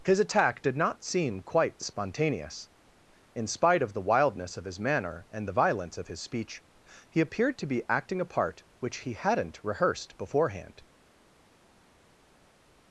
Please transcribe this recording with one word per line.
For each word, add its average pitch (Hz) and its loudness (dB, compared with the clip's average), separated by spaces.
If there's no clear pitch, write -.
His 190 6
attack 175 4
did 131 2
not 165 0
seem 127 -2
quite 151 0
spontaneous. 101 -4
In 117 -4
spite 170 4
of 107 -4
the 104 -4
wildness 101 2
of 87 -12
his 92 -8
manner 101 -2
and 107 -6
the 95 -6
violence 110 2
of 92 -8
his 87 -10
speech, - -8
he 160 2
appeared 233 0
to 170 -6
be 127 0
acting 143 0
a 175 -2
part 95 -2
which - -6
he 123 -8
hadn't 127 -2
rehearsed 104 -2
beforehand. 101 -2